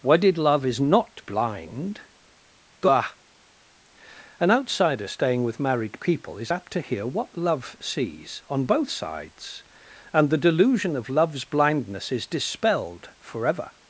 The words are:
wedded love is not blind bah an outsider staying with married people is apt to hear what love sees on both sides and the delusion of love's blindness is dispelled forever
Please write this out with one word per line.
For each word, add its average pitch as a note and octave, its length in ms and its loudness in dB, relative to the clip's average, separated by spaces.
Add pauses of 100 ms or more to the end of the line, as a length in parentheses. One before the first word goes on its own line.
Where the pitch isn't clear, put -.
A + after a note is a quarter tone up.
wedded E3+ 360 6
love D3 260 4
is B2+ 160 0
not E3 440 2
blind A2 760 -4 (760)
bah C3 340 2 (1300)
an F3 120 4
outsider E3 560 2
staying B2 360 0
with A#2 160 -2
married B2 400 -2
people A#2+ 380 -4
is A2+ 140 -6
apt F3+ 240 -6
to E3+ 80 -2
hear G#2+ 260 -6
what F3 300 -6
love E3 420 -4
sees D#2+ 680 -8
on C3+ 160 0
both C4+ 240 0
sides - 760 -12 (480)
and D3+ 180 4
the D#3 80 2
delusion F3 600 2
of A#2 100 -6
love's D3 380 0
blindness D3 680 0
is A#2+ 160 -4
dispelled B2+ 800 -2 (120)
forever A#2+ 500 -4 (180)